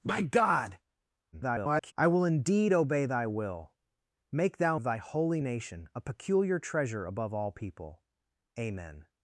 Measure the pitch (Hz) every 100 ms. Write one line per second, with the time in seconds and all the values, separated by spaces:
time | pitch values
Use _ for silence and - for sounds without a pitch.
0 | 185 214 170 233 208 160 110 92 _ _
1 | _ _ _ 80 127 117 98 151 - -
2 | 165 175 175 160 127 202 214 180 143 147
3 | 135 127 113 107 104 87 78 _ _ _
4 | _ _ _ 143 190 - 170 160 117 113
5 | - 156 165 165 135 120 - 85 82 127
6 | - - - 190 196 180 - 160 131 110
7 | 87 98 110 107 104 - 101 - 78 78
8 | _ _ _ _ _ - 113 95 82 73
9 | 80 _